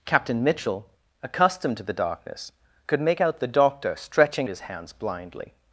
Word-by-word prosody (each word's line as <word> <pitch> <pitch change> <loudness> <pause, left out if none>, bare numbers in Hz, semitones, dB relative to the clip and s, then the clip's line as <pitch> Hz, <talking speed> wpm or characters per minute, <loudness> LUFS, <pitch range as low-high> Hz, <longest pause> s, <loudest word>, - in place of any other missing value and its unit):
Captain 120 -1 +2
Mitchell, 145 - 0 0.3
accustomed 185 -8 +2
to 110 - -10
the - - -5
darkness, - - -5 0.4
could 150 -1 +1
make 170 +4 +2
out 160 -2 +2
the 125 - -2
doctor 140 +2 +3
stretching 150 -3 +2
his 95 - -9
hands - - -11
blindly. 90 -1 -9
145 Hz, 155 wpm, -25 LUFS, 115-160 Hz, 0.4 s, doctor